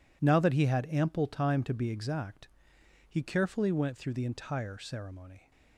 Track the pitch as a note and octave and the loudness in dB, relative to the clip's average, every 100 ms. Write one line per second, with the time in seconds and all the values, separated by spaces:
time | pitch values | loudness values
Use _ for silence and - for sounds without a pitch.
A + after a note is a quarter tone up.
0 | _ _ D3 D#3+ E3+ C#3 C#3+ B2+ C#3+ D3+ | _ _ 6 6 6 4 4 2 0 0
1 | D#3+ - D3 - C#3+ C#3 B2+ A#2+ A#2 G#2+ | 0 0 -2 0 0 2 0 -2 -2 -2
2 | A2+ D#3 G2+ - - - _ - - - | -4 -4 -6 -12 -20 -20 _ -20 -20 -20
3 | - E3 - F3+ F#3 - G3+ D#3+ C#3+ B2+ | -4 -4 0 0 0 0 2 2 0 -2
4 | - B2+ A#2+ A#2 - C#3 G#2 G2 - A#2 | -4 -2 -2 -4 -4 -4 -4 -8 -10 -10
5 | G2+ F#2 F#2 F#2+ _ _ _ | -8 -12 -14 -18 _ _ _